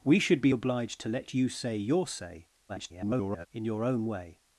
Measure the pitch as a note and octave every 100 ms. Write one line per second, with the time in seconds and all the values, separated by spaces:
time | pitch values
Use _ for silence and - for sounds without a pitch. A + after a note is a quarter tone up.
0 | C3+ F#3 - D#3 C3+ B2+ B2+ B2 A#2 -
1 | A#2+ A#2+ - B2+ B2+ - B2 G#2+ G2+ E3+
2 | E3 - F2 E2 - _ _ G2+ - F2
3 | G2+ B2+ G2 G#2 - A#2 A2 G#2+ A#2+ B2
4 | A2 G2+ F2 D#2 _